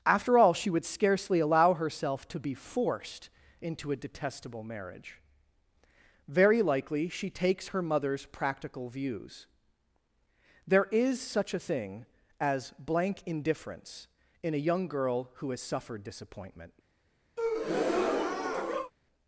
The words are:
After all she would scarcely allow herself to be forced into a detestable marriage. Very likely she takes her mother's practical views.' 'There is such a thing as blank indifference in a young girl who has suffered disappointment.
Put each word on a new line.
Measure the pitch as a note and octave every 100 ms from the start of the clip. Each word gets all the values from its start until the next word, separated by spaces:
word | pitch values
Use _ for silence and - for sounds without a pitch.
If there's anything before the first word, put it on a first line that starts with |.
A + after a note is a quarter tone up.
After | - G3 - A#3+
all | G3+
she | E3+ G3+
would | E3
scarcely | - - G3 G3 - F3
allow | D3+ D#3+ F3
herself | D#3+ D#3+ - D3 C3+ -
to | E3
be | C#3
forced | B2+ - B3 G#3 A2 - - - _ - _
into | E3+ D#3+ C#3+
a |
detestable | C3+ C#3 - C#3+ - C3 A#2
marriage. | A2 A2 F#2 G2+ - - _ _ _ _ _ _ _ _ _ _ -
Very | D3 G3 A#3
likely | F#3 C3+ - D3+ E3+
she | - F#3+
takes | - F#3 F#3 -
her | F#3+
mother's | E3+ D3+ C#3 C#3
practical | - - C#3 C3+ D3+ C3+ B2
views.' | C3 C#3 G#2 A#1 - - _ _ _ _ _ _ _ _ _ _ _ -
'There | F#3+
is | G3 A3 B3+ B3
such | - G#3+ G3
a | F3+
thing | - C#3+ G2+ G2+ A#2+ _ _ _
as | D3 C3+ - -
blank | C#3 E3 F#3 F#3+
indifference | - D#3+ D3 D3+ - F2 - - - _ _ _
in | E3+
a | D3+
young | D3+ F3 F3+
girl | D3 C3 B2 B2+
who | - C#3
has | B2+
suffered | - C#3+ - A2
disappointment. | G#2 - G#2 - F#2+ E2 E2 _ _ _ _ _ _ - A4+ A4 - - - - A#2+ - D#4+ - - C5 - C#5 B4+ _ _ _